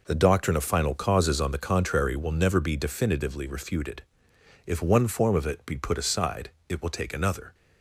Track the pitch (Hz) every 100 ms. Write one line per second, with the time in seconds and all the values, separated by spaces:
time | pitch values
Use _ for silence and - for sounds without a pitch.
0 | - 80 95 95 - 78 - 90 76 69
1 | - 98 80 71 69 69 - 92 92 76
2 | 67 67 80 80 92 92 76 76 80 -
3 | 120 76 71 71 67 80 - 82 67 -
4 | _ _ _ _ _ - - 87 85 113
5 | 120 - 113 92 76 - - 67 - -
6 | - - 80 - - _ _ - 85 -
7 | 71 71 95 90 - _ _ _